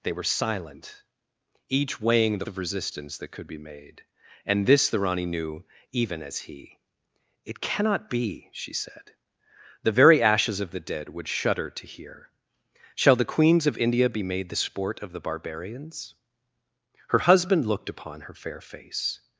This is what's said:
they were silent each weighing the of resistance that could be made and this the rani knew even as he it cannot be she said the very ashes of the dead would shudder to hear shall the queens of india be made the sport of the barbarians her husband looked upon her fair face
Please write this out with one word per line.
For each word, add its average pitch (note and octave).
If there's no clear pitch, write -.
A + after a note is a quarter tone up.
they F#2
were F2
silent F2
each C3+
weighing A2+
the F#2+
of F#2
resistance F2
that D#2
could E2
be D#2+
made D2+
and G2+
this C#3
the G#2+
rani F2+
knew E2
even F#2
as C#2+
he -
it -
cannot G#3
be A#2
she -
said -
the G#2+
very C#3+
ashes G#2+
of F2+
the F#2
dead D#2
would D#2+
shudder F#2
to -
hear C#2+
shall C3
the A#2
queens D#3
of B2+
india A#2+
be A2
made F#2
the -
sport -
of F2+
the E2+
barbarians F2
her A2+
husband F3
looked G#2+
upon D2+
her -
fair D2+
face -